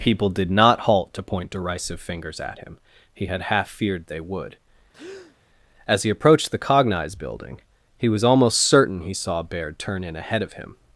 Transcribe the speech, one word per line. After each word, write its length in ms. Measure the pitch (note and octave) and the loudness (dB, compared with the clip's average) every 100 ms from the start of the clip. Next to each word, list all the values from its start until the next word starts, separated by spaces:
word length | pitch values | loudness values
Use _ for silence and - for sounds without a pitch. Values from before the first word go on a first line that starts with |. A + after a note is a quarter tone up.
People 300 | E3+ G#2 - | 0 2 0
did 180 | F#2+ F2+ | 0 0
not 380 | F#2+ A#2 - - | 6 6 6 2
halt 260 | G2+ - | 2 0
to 80 | - | -12
point 300 | - F#2+ F2 | -6 -6 -6
derisive 500 | F#2+ F2 F2 - E2+ | -8 -6 -6 -8 -10
fingers 380 | - E2+ D#2+ - | -10 -10 -10 -10
at 180 | C#2+ - | -10 -12
him; 220 | - - _ _ _ | -18 -20 _ _ _
he 140 | - | -10
had 260 | F#2 F#2 F2 | -6 -6 0
half 180 | G#2 F#2+ | -2 -2
feared 380 | - G#2+ F#2 E2 | -4 -2 -2 -6
they 140 | D#2 | -12
would. 340 | E2 F#2+ G1+ - _ _ _ _ E4+ G4 F4 _ _ _ _ _ - | -8 -8 -10 -16 _ _ _ _ -18 -18 -20 _ _ _ _ _ -2
As 160 | G#2 | 0
he 60 | A2 | 0
approached 420 | G#2 D3+ D#3 - | 2 6 6 4
the 60 | A2 | -6
cognize 580 | - C#3 B2 F2+ D#2+ | 2 4 4 0 -4
building 460 | - C#2+ A1+ - - _ _ _ | -8 -10 -10 -14 -16 _ _ _
he 140 | _ A#2+ | _ 0
was 160 | G#2+ | 2
almost 420 | A#2 C3 A#2+ - - | 6 6 6 4 6
certain 340 | C#3+ C3 F#2 | 6 6 -2
he 120 | G2 | -8
saw 300 | F#2+ - E2+ | -8 -4 -4
Baird 340 | E2 F2+ D#2 D#2 | -4 -8 -8 -10
turn 260 | - G2 | -8 -6
in 140 | F2+ D#2+ | -6 -10
ahead 240 | - A2+ | -6 -4
of 120 | G2 | -4
him. 240 | - - - _ | -10 -18 -20 _